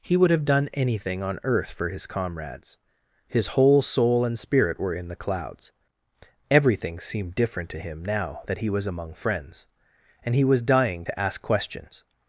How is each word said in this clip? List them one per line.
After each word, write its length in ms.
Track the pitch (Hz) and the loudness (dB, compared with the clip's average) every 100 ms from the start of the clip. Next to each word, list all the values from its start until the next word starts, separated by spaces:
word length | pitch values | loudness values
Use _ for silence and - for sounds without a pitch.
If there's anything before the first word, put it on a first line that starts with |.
He 160 | - 180 | 0 4
would 140 | 180 | 4
have 140 | 165 | 4
done 240 | 143 139 143 | 4 2 2
anything 480 | - 127 110 95 92 | 0 0 0 -2 -4
on 180 | 98 98 | -2 -4
earth 260 | 127 113 - | 0 0 0
for 200 | - 87 | -6 -6
his 180 | 95 - | -4 -6
comrades; 720 | 98 90 82 76 64 - - _ _ _ _ _ | -4 -4 -6 -10 -12 -16 -20 _ _ _ _ _
his 200 | 117 104 | -2 0
whole 340 | - 135 143 | 4 6 6
soul 420 | 131 - 120 120 | 4 2 2 2
and 140 | 120 113 | 0 -4
spirit 420 | - 139 90 78 | 0 2 2 0
were 140 | 92 | -4
in 140 | 85 87 | -4 -8
the 80 | 85 | -8
clouds. 560 | - 92 67 50 - _ _ _ _ _ - _ _ | -4 -4 -6 -12 -20 _ _ _ _ _ -20 _ _
Everything 500 | 147 143 101 85 85 | 4 4 2 -4 -8
seemed 360 | - 110 92 87 | -6 -6 -4 -2
different 340 | 117 - 85 | -2 -2 -8
to 80 | 80 | -8
him 260 | 85 78 | -8 -8
now 380 | 90 107 85 65 | -4 -4 -4 -8
that 140 | - 95 | -6 -4
he 100 | 110 | -2
was 180 | 101 98 | -2 -2
among 280 | 87 80 | -6 -10
friends, 520 | 80 117 90 71 - - _ _ _ _ _ | -6 -4 -4 -8 -18 -20 _ _ _ _ _
and 120 | 120 | -2
he 100 | 123 | 2
was 160 | 135 131 | 4 4
dying 420 | 117 131 123 87 | 4 2 2 -4
to 160 | 87 - | -8 -4
ask 220 | 98 - | -4 -4
questions. 640 | - 104 - - - - _ _ | 0 0 0 -10 -14 -20 _ _